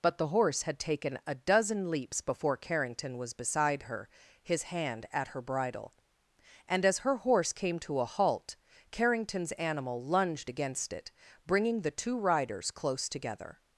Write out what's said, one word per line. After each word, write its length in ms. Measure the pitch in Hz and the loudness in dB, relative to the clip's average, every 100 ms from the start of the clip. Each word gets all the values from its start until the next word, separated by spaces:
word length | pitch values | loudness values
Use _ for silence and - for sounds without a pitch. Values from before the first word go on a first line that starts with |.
But 160 | 170 - | 2 2
the 100 | 156 | 0
horse 360 | 196 196 139 | 4 4 2
had 160 | - 143 | -4 -4
taken 400 | - 151 143 135 - | -2 -2 -2 -6 -6
a 80 | |
dozen 540 | 139 - 208 214 208 180 | -6 4 4 4 -2 0
leaps 320 | 156 123 - | -2 -2 -4
before 360 | - 131 151 131 | -4 0 0 0
Carrington 600 | - 160 127 120 139 123 | 0 0 0 -4 -8 -8
was 160 | 120 | -8
beside 500 | - 120 156 147 139 | -6 -2 2 2 2
her, 260 | - 110 98 - - _ | -4 -8 -8 -20 -20 _
his 220 | - 165 | -4 -2
hand 420 | - 175 147 113 113 | -2 -4 -4 -4 -4
at 180 | 147 135 | -4 -4
her 120 | 131 | -8
bridle. 520 | 123 135 127 110 107 _ _ _ _ _ - - - | -4 -2 -2 -4 -12 _ _ _ _ _ -20 -20 -2
And 180 | 185 | 2
as 140 | 190 185 | 4 4
her 180 | 262 262 | 0 0
horse 360 | 254 226 165 | 4 4 4
came 260 | - 185 170 | -2 -2 -2
to 200 | - 139 | -2 -2
a 60 | |
halt, 500 | 120 - 190 110 - - _ - _ | 0 4 4 2 -4 -18 _ -20 _
Carrington's 600 | - 233 233 214 190 170 | 0 2 2 0 -2 -4
animal 480 | - 165 151 131 120 | -2 -2 -2 -2 -4
lunged 480 | 131 185 185 151 - | 2 2 4 0 -6
against 440 | 127 139 127 - | -4 -4 -4 -6
it, 180 | 85 - _ - - | -8 -12 _ -20 -20
bringing 360 | - 190 226 233 | 0 2 2 0
the 100 | 156 | -2
two 260 | - 240 247 | -2 -4 0
riders 540 | 196 160 123 98 - | 4 4 2 -4 -6
close 380 | - 151 131 - | -2 -2 -2 -4
together. 520 | - 127 107 - - _ | -6 -6 -8 -12 -16 _